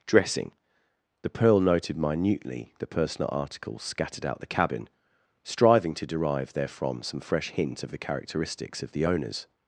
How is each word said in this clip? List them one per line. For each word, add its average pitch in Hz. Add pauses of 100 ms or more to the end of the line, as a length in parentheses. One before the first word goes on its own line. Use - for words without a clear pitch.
Dressing, - (680)
the 110
pearl 113
noted 87
minutely 76
the -
personal -
articles 69
scattered -
out 69
the -
cabin, 67 (540)
striving 113
to 78
derive 71
therefrom 67
some -
fresh 78
hint 67
of 62
the 76
characteristics -
of -
the 73
owners. 78 (200)